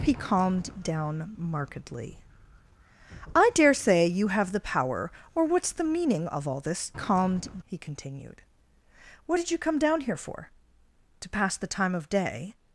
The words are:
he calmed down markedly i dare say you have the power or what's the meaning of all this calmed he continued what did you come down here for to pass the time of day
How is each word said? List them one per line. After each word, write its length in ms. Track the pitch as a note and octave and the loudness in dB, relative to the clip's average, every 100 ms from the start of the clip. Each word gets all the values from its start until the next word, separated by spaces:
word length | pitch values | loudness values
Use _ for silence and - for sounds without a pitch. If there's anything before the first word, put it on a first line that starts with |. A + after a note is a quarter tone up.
he 100 | - | 2
calmed 680 | C4 - F#3+ F#3 F#3 - G3 | 0 2 2 4 0 -4 -6
down 520 | F3 D#3+ D3+ D#3 E3 A3 | -4 -2 -4 -6 -8 -8
markedly 800 | E3+ D#3 C#3 C3 C3 A#2+ A2+ - - - - - _ _ _ _ - - - | -4 -4 -6 -10 -12 -12 -12 -16 -20 -20 -20 -20 _ _ _ _ -20 -18 0
i 160 | E4 A4+ | 6 6
dare 220 | G4+ D4 | 8 6
say 320 | C4+ - F3 F3 | 6 4 6 4
you 220 | F3+ G#3 | 2 0
have 220 | G3+ F#3 | 0 0
the 80 | G3 | -4
power 520 | - D#3 C3 G2+ G2 - - | -2 -2 0 -2 -6 -10 -6
or 100 | E4 | 0
what's 260 | D#4+ F4+ - | 2 2 0
the 120 | - | -2
meaning 440 | D#4+ E4 E4+ E3+ E3+ | 0 0 2 0 -2
of 180 | C#3+ D3 | -4 -4
all 120 | C3+ | -4
this 320 | D#3 F3+ - | -4 -6 -6
calmed 680 | - - F#3 F#3 F#3 - F#3+ | -8 0 2 2 0 -4 -14
he 140 | - F3+ | -12 -12
continued 640 | - D3 C3+ C3+ - - _ _ _ _ _ - - - | -10 -12 -12 -12 -14 -20 _ _ _ _ _ -20 -20 -18
what 140 | - F4 | -2 -2
did 140 | F4 | 0
you 80 | E4 | -2
come 200 | D#4+ D#4 | 0 2
down 240 | D4+ D#4+ | 2 2
here 140 | C4 E3 | 0 -4
for 340 | - - - - _ _ _ _ _ _ | -6 -12 -14 -20 _ _ _ _ _ _
to 80 | - | -8
pass 280 | G3+ G3 - | -2 -2 -2
the 120 | G3 | -6
time 260 | - F#3 | -2 0
of 160 | F3+ D3+ | 0 0
day 460 | G3 E3+ A2 F3+ - _ | 0 0 -6 -12 -14 _